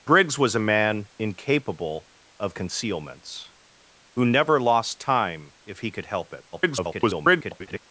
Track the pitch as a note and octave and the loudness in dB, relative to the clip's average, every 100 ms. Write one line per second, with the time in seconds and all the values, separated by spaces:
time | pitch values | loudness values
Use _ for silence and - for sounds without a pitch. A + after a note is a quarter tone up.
0 | - E3+ F3 C#3+ B2+ A2+ G#2+ G#2+ G#2+ G#2+ | 6 4 4 2 2 2 2 4 2 0
1 | G#2 - A2 F#2+ - D3 C3 D#2+ E2 D#2 | -6 -6 -6 -6 -2 0 -2 -6 -6 -6
2 | - _ _ _ G2+ - F2+ - A2+ F2 | -10 _ _ _ -8 -6 -8 -6 -4 -6
3 | D2 C2 - - - _ _ _ _ _ | -8 -16 -16 -16 -18 _ _ _ _ _
4 | _ - B2 C3 D3+ D3 A#2+ A#2 A2 - | _ 0 2 4 4 4 4 2 0 -8
5 | - B2+ G2 D#2+ C#2+ _ - F#2+ A2+ G2 | 0 0 0 -4 -14 _ -18 -10 -8 -8
6 | F2+ G2 E2 C2+ - E2 F3+ B2+ E2+ F#2+ | -6 -6 -6 -14 -14 -4 -2 -2 -4 0
7 | A2 F2 D2+ F3+ A#2 - G2 - _ | 0 2 2 2 -2 -12 -12 -12 _